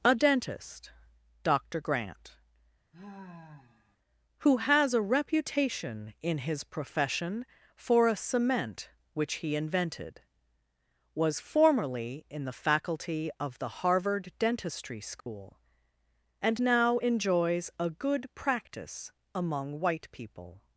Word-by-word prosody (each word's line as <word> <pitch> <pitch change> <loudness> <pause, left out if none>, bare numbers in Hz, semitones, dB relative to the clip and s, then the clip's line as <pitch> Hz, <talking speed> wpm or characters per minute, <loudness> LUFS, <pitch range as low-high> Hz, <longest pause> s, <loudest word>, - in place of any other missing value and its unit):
A 245 +2 +8
dentist, 250 - +1 0.5
Doctor - - +1
Grant, - - -4 2.0
who 275 -4 +6
has 285 +2 +5
a 235 - +5
reputation 255 - -1
in 165 -2 -2
his 150 +1 -4
profession 165 - -2 0.3
for 235 -2 +5
a 220 - +1
cement 240 - -1 0.2
which 150 -1 -1
he 150 -2 -3
invented, 155 - -3 1.0
was 160 -1 +1
formerly 150 - +2
in 145 -1 -7
the 130 - -5
faculty 155 +2 -1
of 140 -5 -5
the - - -6
Harvard 185 +1 +1
dentistry 180 - -2
school 105 - -11 0.8
and 225 +3 +2
now 240 -1 +5
enjoys 180 -8 +1
a 170 0 -1
good 270 - -3
practice 270 - -4 0.2
among 150 -5 -3
white 170 -3 -1
people. 95 -5 -15
175 Hz, 105 wpm, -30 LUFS, 145-240 Hz, 2.0 s, A